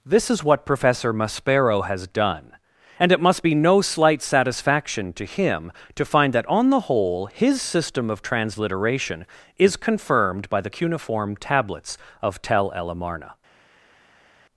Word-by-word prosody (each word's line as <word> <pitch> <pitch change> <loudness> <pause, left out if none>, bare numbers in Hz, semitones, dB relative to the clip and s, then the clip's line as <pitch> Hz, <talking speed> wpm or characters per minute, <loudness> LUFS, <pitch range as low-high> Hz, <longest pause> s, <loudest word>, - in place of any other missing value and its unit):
This 215 +4 +2
is 220 -8 -1
what 150 -1 +3
Professor 125 -3 +1
Maspero 110 0 +1
has 95 -2 -6
done, 95 -6 -3 0.5
and 180 +1 +5
it 185 - +6
must 180 +2 +3
be 165 -2 +2
no 175 +6 +5
slight 155 -6 +3
satisfaction 130 - 0
to - - -9
him 85 +3 -3 0.2
to 145 - -2
find 145 -4 +3
that 115 - +2
on 220 +9 +3
the 270 -1 +4
whole 95 - -1
his 255 - 0
system 135 -8 -2
of 105 -2 -6
transliteration 110 -3 -3 0.3
is 195 0 +5
confirmed 145 - -1
by 100 - 0
the - - -9
cuneiform 115 - -4
tablets - - -3 0.2
of - - -5
Tel 100 -1 0
el 85 -1 -6
Amarna. 85 -3 -9
125 Hz, 150 wpm, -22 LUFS, 100-165 Hz, 0.5 s, it